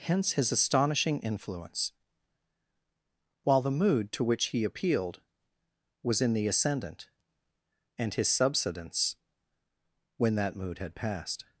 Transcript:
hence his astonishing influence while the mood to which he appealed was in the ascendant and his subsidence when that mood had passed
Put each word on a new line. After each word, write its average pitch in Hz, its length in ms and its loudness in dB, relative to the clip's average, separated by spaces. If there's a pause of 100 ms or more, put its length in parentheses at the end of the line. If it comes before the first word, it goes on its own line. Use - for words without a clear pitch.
hence 190 300 0
his 131 200 0
astonishing 143 680 2
influence 98 720 -6 (1500)
while 135 180 6
the 135 80 -2
mood 139 440 2
to - 100 -2
which 117 240 2
he 113 160 0
appealed 104 580 -2 (800)
was 120 220 2
in 117 100 4
the 107 140 2
ascendant 107 640 -2 (880)
and 117 160 0
his 110 120 2
subsidence - 920 -2 (1000)
when 113 160 2
that 101 220 0
mood 92 240 -6
had 90 160 -8
passed 98 500 -6 (160)